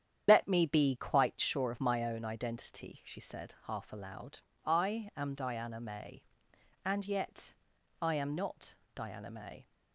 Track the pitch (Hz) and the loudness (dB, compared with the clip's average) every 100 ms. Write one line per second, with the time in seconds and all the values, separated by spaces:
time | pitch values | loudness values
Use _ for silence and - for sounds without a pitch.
0 | _ _ - 208 - 180 160 156 143 127 | _ _ 8 8 8 2 4 4 4 2
1 | - 143 127 - - 143 127 120 127 120 | 2 4 4 2 0 2 -2 2 2 2
2 | 117 113 113 110 120 117 - - - - | 0 -2 -4 -4 -4 -4 -8 -12 -14 -14
3 | - - - - 82 - - 107 - 107 | -14 -8 -6 -6 -10 -12 -6 -6 -6 -10
4 | 95 95 117 - _ _ - 165 190 226 | -10 -10 -12 -14 _ _ 2 2 2 -4
5 | 202 - 143 139 127 120 117 113 117 104 | -6 -6 -4 -2 -4 -4 -6 -6 -6 -8
6 | 98 - _ _ _ _ _ _ 190 202 | -10 -16 _ _ _ _ _ _ -4 -4
7 | 190 196 - - - - _ _ _ _ | -2 -2 -4 -6 -8 -10 _ _ _ _
8 | 165 151 143 151 196 - - - _ - | 0 0 0 -2 -4 -6 -12 -12 _ -8
9 | 110 107 107 113 101 76 - _ _ | -8 -6 -10 -10 -10 -12 -18 _ _